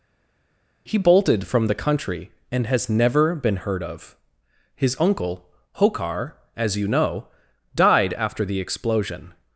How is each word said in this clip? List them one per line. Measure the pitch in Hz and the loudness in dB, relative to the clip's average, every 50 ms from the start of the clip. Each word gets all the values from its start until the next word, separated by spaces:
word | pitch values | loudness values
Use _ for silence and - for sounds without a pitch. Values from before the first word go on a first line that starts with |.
| _ _ _ _ _ _ _ _ _ _ _ _ _ _ _ _ _ | _ _ _ _ _ _ _ _ _ _ _ _ _ _ _ _ _
"He | - - | -4 -2
bolted | 208 185 175 175 190 190 - 120 98 95 | 2 6 6 6 6 6 4 0 0 0
from | - - 120 117 | 0 0 0 2
the | 107 104 | 2 -2
country | - - 151 147 139 - - 92 82 82 - _ _ _ _ | -2 0 -2 -2 -2 -2 -6 -6 -8 -8 -14 _ _ _ _
and | 123 127 120 | -4 -4 -2
has | 107 131 117 - - | 0 -2 -2 0 0
never | 110 110 117 123 127 147 151 160 175 | 0 2 2 2 2 2 0 0 -2
been | 151 - 113 101 | 0 0 0 -2
heard | 90 - 101 95 90 | 0 -2 -4 -4 -4
of. | 87 85 82 82 - - _ _ _ _ _ _ _ _ _ _ _ _ | -4 -8 -10 -12 -14 -20 _ _ _ _ _ _ _ _ _ _ _ _
His | _ _ 139 127 - - | _ _ -2 -2 0 2
uncle, | 160 196 202 - 92 90 90 - - _ _ _ _ _ _ - | 2 2 2 0 -2 -4 -4 -6 -10 _ _ _ _ _ _ 2
Hokar, | 196 226 - - 92 85 85 90 117 151 - _ _ _ _ | 2 2 2 -2 -4 -4 -4 -4 -6 -6 -10 _ _ _ _
as | - 117 107 95 | -4 -2 -2 0
you | 104 101 | -2 0
know, | 101 120 151 156 87 82 101 - - _ _ _ _ _ _ _ _ _ | 0 2 0 0 0 -2 -8 -10 -14 _ _ _ _ _ _ _ _ _
died | - 180 202 180 127 101 92 | 2 4 4 4 4 2 0
after | 90 - 113 104 - - 107 | -2 -4 -4 -6 -2 -4 -4
the | 92 101 95 | -2 -2 -4
explosion." | 92 - - - - 113 110 110 101 - 90 - - 90 - _ _ _ _ | -4 -6 -8 -6 -2 0 0 0 -2 -2 -8 -12 -14 -18 -20 _ _ _ _